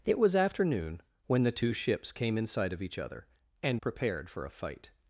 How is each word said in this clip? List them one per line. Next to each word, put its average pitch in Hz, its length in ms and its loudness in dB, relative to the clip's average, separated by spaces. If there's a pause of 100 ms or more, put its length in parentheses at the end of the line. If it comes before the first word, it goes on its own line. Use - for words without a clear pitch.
It 220 140 2
was 208 180 4
afternoon 139 640 2 (260)
when 127 160 4
the 120 80 4
two 117 220 0
ships - 380 -2
came 113 260 -2
in 110 100 -2
sight 95 260 -2
of 90 80 -6
each 92 160 -6
other, - 300 -8 (340)
and 127 200 0
prepared 92 480 -4
for - 180 -8
a 65 60 -8
fight. - 400 -10 (200)